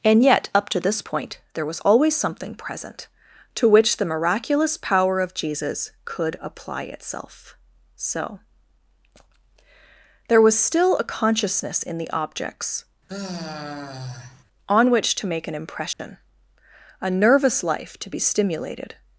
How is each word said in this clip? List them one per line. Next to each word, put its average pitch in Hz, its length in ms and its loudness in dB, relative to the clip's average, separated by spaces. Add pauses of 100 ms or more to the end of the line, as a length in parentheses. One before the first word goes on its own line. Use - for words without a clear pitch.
And 220 200 6
yet, 254 320 4
up 202 140 2
to - 100 -2
this 208 220 -2
point, - 400 -8 (160)
there 156 100 -4
was 160 160 -8
always 269 340 4
something 190 400 -6
present, - 520 -14 (480)
to - 120 4
which 214 300 8
the 208 80 0
miraculous 190 720 0
power 190 420 2
of 185 140 -4
Jesus - 580 -6 (140)
could 160 360 -4
apply - 420 -10
itself; - 720 -14 (400)
so - 420 -6 (1900)
there 226 120 8
was 220 160 6
still 359 400 2
a - 60 -2
consciousness - 800 -2
in 165 140 -8
the 165 140 -6
objects, - 760 -8 (1800)
on 226 220 6
which 233 260 2
to - 120 -4
make 165 200 -4
an 165 60 -6
impression, - 640 -10 (840)
a 185 100 -2
nervous 240 520 4
life - 360 -6
to - 100 -12
be - 80 -6
stimulated. - 760 -4 (240)